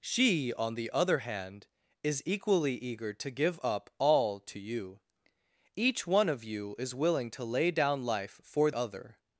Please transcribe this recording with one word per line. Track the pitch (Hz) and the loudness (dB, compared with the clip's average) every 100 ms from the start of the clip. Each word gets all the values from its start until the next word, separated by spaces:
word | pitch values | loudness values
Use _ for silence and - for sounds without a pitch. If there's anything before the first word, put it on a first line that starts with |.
She, | - - 254 170 127 | -4 4 4 4 0
on | - 113 | 0 -2
the | 113 113 | -2 -2
other | 139 180 151 | 0 2 2
hand, | 117 104 92 101 - _ _ _ | 0 -6 -8 -12 -20 _ _ _
is | 151 143 | -4 -2
equally | - 202 - 185 147 | -2 -2 2 2 2
eager | 123 123 110 110 | -2 -6 -6 -6
to | 104 143 | -6 -8
give | 120 160 170 | -2 -2 0
up | 123 104 - _ | -2 -2 -6 _
all | 143 151 113 101 | 4 4 4 -2
to | - 101 | -10 -12
you. | 101 117 95 98 _ _ _ _ _ _ _ | -6 -4 -6 -12 _ _ _ _ _ _ _
Each | - 247 240 175 | -2 -2 -2 2
one | 190 202 | 4 4
of | 131 | 0
you | 110 107 101 104 | -4 -6 -6 -6
is | 127 | -6
willing | 127 165 156 117 | 0 0 2 -2
to | - | -6
lay | 117 127 170 | -4 0 0
down | 160 143 143 | 2 0 0
life | 120 107 98 - | -2 -2 -4 -12
for | - 147 151 | -6 2 2
other. | 123 117 98 113 - _ | 2 -6 -8 -14 -20 _